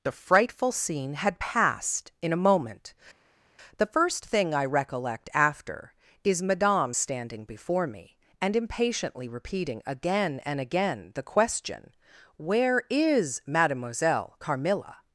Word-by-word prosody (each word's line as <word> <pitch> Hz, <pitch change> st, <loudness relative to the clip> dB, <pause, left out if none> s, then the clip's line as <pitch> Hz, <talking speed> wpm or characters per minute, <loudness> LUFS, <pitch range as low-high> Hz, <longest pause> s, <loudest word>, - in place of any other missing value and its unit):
The -, -, -2 dB
frightful 235 Hz, +7 st, +3 dB
scene 145 Hz, -, -3 dB
had 195 Hz, +4 st, -1 dB
passed -, -, +1 dB
in 165 Hz, -1 st, -2 dB
a 165 Hz, -, +1 dB
moment. 180 Hz, -, +2 dB, 0.8 s
The 215 Hz, -, +2 dB
first 335 Hz, +8 st, +1 dB
thing 200 Hz, -9 st, +1 dB
I 140 Hz, -1 st, +1 dB
recollect 130 Hz, -4 st, -3 dB
after, 150 Hz, -, 0 dB, 0.3 s
is 195 Hz, -3 st, +2 dB
Madame 190 Hz, -7 st, +2 dB
standing 120 Hz, -4 st, -3 dB
before 175 Hz, +11 st, -3 dB
me, 105 Hz, -7 st, -16 dB, 0.2 s
and 195 Hz, +3 st, +1 dB
impatiently 230 Hz, -, -2 dB
repeating 125 Hz, -, -6 dB
again 145 Hz, +1 st, -2 dB
and 145 Hz, -1 st, -4 dB
again, 135 Hz, -, -2 dB
the 135 Hz, -, -6 dB
question, 215 Hz, +9 st, -1 dB, 0.4 s
"Where 245 Hz, +9 st, +2 dB
is 255 Hz, -, +2 dB
Mademoiselle 140 Hz, -2 st, +1 dB
Carmilla?" 175 Hz, -, -3 dB
165 Hz, 125 wpm, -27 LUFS, 130-205 Hz, 0.8 s, frightful